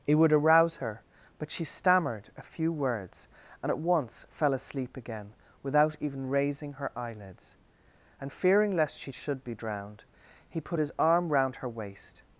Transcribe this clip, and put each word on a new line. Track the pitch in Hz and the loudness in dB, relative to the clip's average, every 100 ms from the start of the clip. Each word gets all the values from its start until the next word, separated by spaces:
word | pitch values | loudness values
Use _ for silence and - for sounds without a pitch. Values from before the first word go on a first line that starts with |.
He | - | 4
would | 151 160 | 4 6
arouse | 151 156 160 165 - | 6 6 6 6 0
her, | 120 107 _ _ - _ | -6 -6 _ _ -20 _
but | 147 | -6
she | - | -2
stammered | 160 - 185 185 156 110 - | -2 0 4 4 2 -6 -10
a | - | -18
few | - - 160 | -16 -2 -2
words | 160 135 113 95 - - - - - | 0 0 0 -4 -10 -12 -16 -20 -8
and | 147 | -4
at | 131 | -2
once | 165 170 120 - - | 2 0 0 -8 -10
fell | - 147 | 0 0
asleep | 135 - 139 123 135 | 2 -2 -4 -6 -8
again | 117 110 101 - _ _ | -8 -10 -10 -18 _ _
without | 139 147 156 - | 0 4 2 0
even | 143 135 131 | -6 -4 0
raising | 139 143 139 147 | 0 0 -2 -8
her | 139 139 120 | -8 -8 -6
eyelids; | 120 107 98 - - - _ _ _ _ _ _ | -8 -8 -12 -12 -16 -16 _ _ _ _ _ _
and | 139 | -10
fearing | - 185 196 208 | 0 4 4 4
lest | 180 151 - | 2 0 -2
she | - | -8
should | - - 135 | -6 -4 -4
be | 120 | -4
drowned, | 113 113 104 101 107 - _ - - _ | -6 -4 -4 -8 -14 -20 _ -20 -20 _
he | 165 | -8
put | - 160 | -4 -2
his | 147 - | -2 2
arm | 160 170 175 | 4 4 4
round | 143 131 127 | 2 2 -2
her | 127 | -8
waist. | 113 104 98 - - _ | -6 -8 -8 -10 -12 _